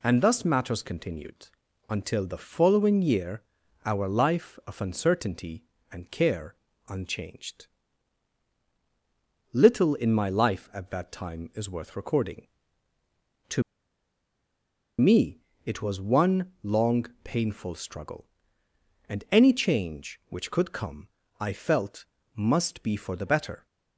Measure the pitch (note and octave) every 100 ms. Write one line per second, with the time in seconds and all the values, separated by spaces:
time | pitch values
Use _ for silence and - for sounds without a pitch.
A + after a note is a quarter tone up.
0 | A#2 B2 G3 A#3+ F3 C3+ B2+ A2+ - F2
1 | G2 D#2+ - _ - _ _ _ - G#2+
2 | - A2+ F#2+ F2+ - - F3 G#3 G#3 G3+
3 | E3+ G#2 F2 G#2+ _ _ _ _ G#2+ G#2
4 | F#2+ G#2+ C#3+ E3+ - - - - G2 -
5 | E3 F3 G2+ E2+ E2+ E2 _ _ _ F2
6 | F2 - E3 F2+ D2+ _ _ _ - G2
7 | F2+ - F2+ - - - - _ _ _
8 | _ _ _ _ _ _ _ _ _ _
9 | _ _ _ _ _ A#2 G#3 - E3+ C#3+
10 | A#2 A2 G2+ F#2+ A#2 F#2+ - G2+ F#2 F#2
11 | - - F2+ E2 E2 - G2 F2 D#2 G2+
12 | - D3 G#2 D2 _ _ _ _ _ _
13 | _ _ _ _ _ - - _ _ _
14 | _ _ _ _ _ _ _ _ _ -
15 | D3 A3+ E2 - _ _ - G#2+ G#2+ F#2+
16 | G2 C3 F3+ F#3+ F#3 _ G2+ G#2+ A#2 A#2+
17 | A#2 _ - A#2+ A2 G2+ F2+ E2 - -
18 | D2+ E2+ _ _ _ _ _ _ _ _
19 | - G#2 - G#3+ C4 B3 - B2+ F2 D2+
20 | - - _ A#2+ - - F3+ - F2 D2
21 | E2 _ _ _ G#2 F#2+ - D3+ G2+ -
22 | - _ _ G#2 G#2+ D#3 - - A#2 G#2
23 | - F#2 F#2+ D3+ - - _ _ _